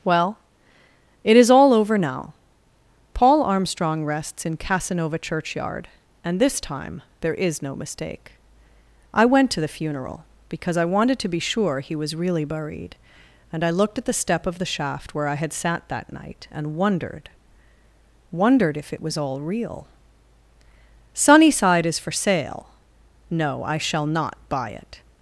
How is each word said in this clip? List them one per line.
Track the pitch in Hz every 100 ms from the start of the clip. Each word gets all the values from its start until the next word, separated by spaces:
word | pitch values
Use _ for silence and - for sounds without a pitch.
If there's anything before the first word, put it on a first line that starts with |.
Well, | 190 175 180 220 _ _ _ _ _ _ _ _
it | 202 233
is | 233
all | 254 277
over | 226 208
now. | 214 151 131 - - _ _ _ _ _ _ _
Paul | - 247 302
Armstrong | 254 196 185 - 165 156
rests | 151 151 151 - 170
in | 160
Casanova | - 185 - 175 160 160
churchyard, | - 160 - 147 - - - _ _ _
and | 175 180
this | 269 -
time | - 151 - - _ _
there | 165
is | - 180 151
no | 139 135
mistake. | 139 - 156 - - _ _ _ _ _ _ _ _
I | - 240
went | 269 262
to | -
the | 156
funeral, | - 156 143 127 - - _ _
because | - - 170
I | 170
wanted | 196 240 262
to | 202
be | 170
sure | - - 196 135
he | 139 156
was | 151
really | 156 180 170 147
buried, | 156 151 - - - _ - - _ _
and | 160
I | 170
looked | 170 208 254
at | 247
the |
step | - - 165 190
of | 175
the | 180
shaft | - 143 139 - 151
where | 147
I |
had | 143 156
sat | - 175 170 -
that | 127 -
night, | 139 - - -
and | - 151 156
wondered | 202 180 - - - _ _ _ _ _ _ _ _ _ _
wondered | 165 214 269 170 147
if | -
it | -
was | 160 151
all | 143 135
real. | 151 220 208 - - _ _ _ _ _ _ _ _ _ _ - _
Sunnyside | - - 302 320 - 190 175 170
is | 156
for | -
sale, | - - 180 127 - - _ _ _ _ _ _
no, | 165 151 127
I | 127 151
shall | - 160 151
not | 160 143 - -
buy | 135 113
it. | - - - _ _